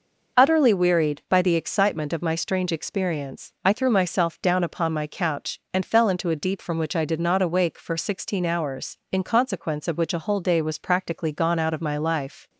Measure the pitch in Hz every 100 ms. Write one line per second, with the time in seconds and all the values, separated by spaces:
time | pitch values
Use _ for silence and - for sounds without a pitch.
0 | _ _ _ - 277 320 269 185 175 175
1 | 151 147 _ 185 180 170 - - 196 165
2 | 147 160 170 160 - 190 185 165 - 196
3 | 185 156 139 135 - _ 185 208 262 208
4 | 180 - 170 - 175 185 170 - 165 156
5 | 151 - 175 143 - - _ 190 - 220
6 | 226 180 175 156 185 190 - 160 156 170
7 | 151 160 170 190 180 180 175 - - 165
8 | - 190 - 190 175 170 147 135 - -
9 | _ 190 - 226 262 202 - 147 - 156
10 | 160 170 180 202 175 170 156 151 - 185
11 | - - 160 151 165 165 160 160 160 147
12 | 156 160 139 - -